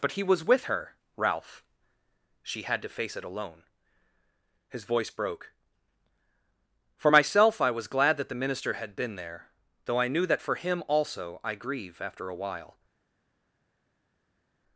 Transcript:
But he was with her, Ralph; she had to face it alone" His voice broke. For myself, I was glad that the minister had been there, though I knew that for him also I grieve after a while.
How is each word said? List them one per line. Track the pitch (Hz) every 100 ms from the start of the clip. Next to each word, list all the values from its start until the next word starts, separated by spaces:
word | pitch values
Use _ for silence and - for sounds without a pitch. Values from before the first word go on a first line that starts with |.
But | -
he | -
was | 185 175
with | 160 254
her, | - 95 80 _ _
Ralph; | - 98 82 - - _ _ _ _ _ _ _ _
she | - 113
had | 104 113
to | 104
face | - 113
it | 101
alone" | 90 98 98 80 _ _ _ _ _ _ _ _ _ _ _
His | 123
voice | 101 120 113
broke. | - 101 87 - _ _ _ _ _ _ _ _ _ _ _ _ _ _ _
For | 151
myself, | 151 143 202 220 -
I | 131
was | 117 107
glad | 135 143 147
that | 131
the |
minister | 123 135 127 127
had | 104 107
been | 101 120 98
there, | 85 85 - _ _ _
though | - 123
I | 123
knew | 151
that | 180 151
for | -
him | 127 175 180 -
also | 151 151 - 87 87
I | 113
grieve | 104 120 139 92 85
after | 95 - 92
a |
while. | 90 98 87 78 _ _ _ _ _ _ _ _ _ _ _ _ _ _ _ _ _ _ _ _